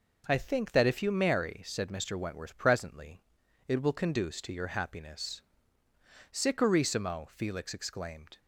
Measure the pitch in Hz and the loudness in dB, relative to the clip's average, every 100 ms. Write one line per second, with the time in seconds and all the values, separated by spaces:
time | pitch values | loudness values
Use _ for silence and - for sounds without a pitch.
0 | _ _ - 135 - 262 214 135 120 - | _ _ 0 0 2 -2 2 6 6 4
1 | 202 196 185 110 82 - - - 98 95 | 0 2 2 2 0 -8 -8 -6 -4 -4
2 | - 95 87 73 80 - 127 120 85 71 | -4 -4 -4 -6 -12 2 6 6 2 -14
3 | 76 85 _ _ _ _ - 131 143 - | -16 -18 _ _ _ _ -2 0 0 2
4 | 175 131 87 - - 87 90 104 87 90 | 0 0 -2 -4 -10 -6 -4 -4 -4 -8
5 | 76 73 - - _ _ _ _ _ _ | -14 -12 -10 -12 _ _ _ _ _ _
6 | _ - - - 180 - 233 180 135 113 | _ -20 -12 0 0 4 4 6 4 0
7 | 98 82 78 - 107 92 - 98 - - | -2 -6 -10 -6 -4 -4 -8 -10 -10 -8
8 | 85 80 80 - | -8 -10 -18 -20